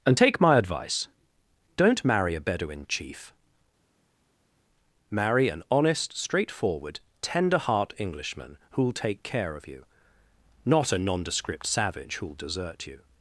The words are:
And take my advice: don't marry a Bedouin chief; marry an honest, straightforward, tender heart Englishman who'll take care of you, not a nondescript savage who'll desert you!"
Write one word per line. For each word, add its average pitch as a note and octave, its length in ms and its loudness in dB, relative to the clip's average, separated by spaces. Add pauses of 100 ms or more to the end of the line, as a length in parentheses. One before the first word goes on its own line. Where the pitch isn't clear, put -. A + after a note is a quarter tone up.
And C3 120 8
take B3+ 240 6
my D#3+ 180 8
advice: F2+ 500 -2 (680)
don't G#3 300 4
marry F#2+ 300 2
a D#2 60 -6
Bedouin D2+ 460 -4
chief; - 460 -10 (1800)
marry A2 380 2
an E2+ 220 -6
honest, D3+ 480 2
straightforward, G2+ 800 -4 (220)
tender F3+ 360 0
heart G#2 400 0
Englishman D2 600 -8 (140)
who'll B2 200 0
take G#2 320 -6
care F2+ 320 -4
of D2 120 -14
you, C2+ 180 -16 (800)
not C#3+ 260 4
a F#2+ 60 2
nondescript F2+ 680 -4
savage G2 500 -2
who'll D#2+ 180 -10
desert E2 540 -8
you!" C#2 140 -16 (220)